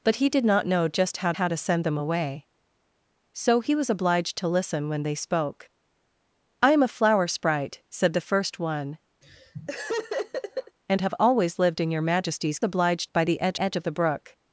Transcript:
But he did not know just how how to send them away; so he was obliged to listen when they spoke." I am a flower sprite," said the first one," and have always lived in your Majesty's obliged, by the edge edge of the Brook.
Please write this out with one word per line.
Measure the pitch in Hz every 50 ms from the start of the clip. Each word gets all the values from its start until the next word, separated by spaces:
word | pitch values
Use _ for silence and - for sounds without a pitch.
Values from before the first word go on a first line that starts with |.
| _
But | 226 220
he | - 269 277
did | - 277 233
not | 214 196 202 -
know | - 185 175 165
just | 165 - - 185 185 -
how | - - 175 170
how | - 185 175
to | 170
send | 156 - - 175 170 165
them | 165 151 147
away; | 147 151 165 175 160 139 135 139 _ _ _ _ _ _ _ _ _ _ _ _ _ _ _ _ _ _ _
so | - - - 233 240
he | 226 - 294
was | 302 285 -
obliged | 214 180 185 180 175 175 170 - - -
to | 190 170
listen | 175 180 185 - - 151 147 151
when | 151 147
they | 147 151 147
spoke." | - - _ 180 165 151 143 - _ - _ _ _ _ _ _ _ _ _ _ _ _ _ _ _ _ _ _ _
I | - 269
am | 311 302
a | 262 233
flower | - - 226 214 220 196 180 170
sprite," | - - - 165 151 147 139 - - - _ _
said | - - 196 170 160
the | 175
first | - - 196 196 196 - - -
one," | 170 160 156 147 139 139 151 _ _ _ _ _ _ - - - - _ _ - - - - - - - 453 466 440 - 381 - - - - 523 - - _ 539 - - _ _ _ -
and | 196 190
have | 190 185 - -
always | 214 240 262 240 180 170 - -
lived | 180 180 165 -
in | 165 160
your | 165 156
Majesty's | 160 165 170 185 180 170 156 - - 156 151 - -
obliged, | 196 175 185 175 175 175 170 - _ _
by | 170 165
the | 170 170 -
edge | 160 185 185
edge | - 190 196 -
of | 180 -
the | 170
Brook. | 151 - 170 160 143 - _ - _ _ _ _